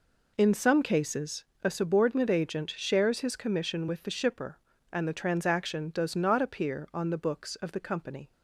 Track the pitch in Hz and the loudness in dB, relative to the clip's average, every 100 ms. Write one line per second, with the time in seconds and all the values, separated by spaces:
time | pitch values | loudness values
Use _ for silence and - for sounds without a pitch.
0 | _ _ _ - 208 202 247 294 277 165 | _ _ _ 4 6 6 6 6 4 2
1 | 151 139 151 - _ _ 190 - 180 196 | 2 -6 -6 -10 _ _ -4 -2 2 4
2 | 233 262 233 175 160 156 156 - - 196 | 4 2 2 2 0 -4 -6 -8 0 2
3 | 208 240 254 - 233 185 170 170 165 170 | 2 0 -4 -4 -2 -2 -2 -4 -4 -4
4 | - - 247 - 131 - _ _ _ 175 | -6 -2 -2 -2 -12 -12 _ _ _ -4
5 | 160 160 185 175 175 170 - 156 156 170 | -4 -2 -2 0 2 0 -2 -6 -4 -4
6 | 165 180 185 233 262 - 151 139 147 170 | -2 0 2 2 0 -2 -4 -4 -8 -6
7 | 170 165 160 147 - - 180 190 - 175 | -4 -2 -2 -4 -10 -10 -8 -8 -6 -6
8 | - 135 143 _ | -6 -12 -14 _